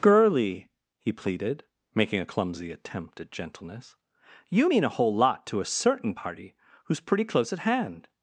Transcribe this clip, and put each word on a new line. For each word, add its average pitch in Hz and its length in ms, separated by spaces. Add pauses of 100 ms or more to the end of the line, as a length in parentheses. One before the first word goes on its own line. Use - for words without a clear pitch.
"Girlie," 170 640 (300)
he - 160
pleaded, 104 500 (300)
making 107 260
a 87 120
clumsy 87 420
attempt 82 480
at - 140
gentleness, 92 640 (500)
"you 269 240
mean 226 160
a 110 80
whole 110 240
lot 120 300
to 104 140
a - 120
certain 226 420
party 90 440 (300)
who's 160 120
pretty 208 260
close 131 280
at 180 80
hand. 220 480 (160)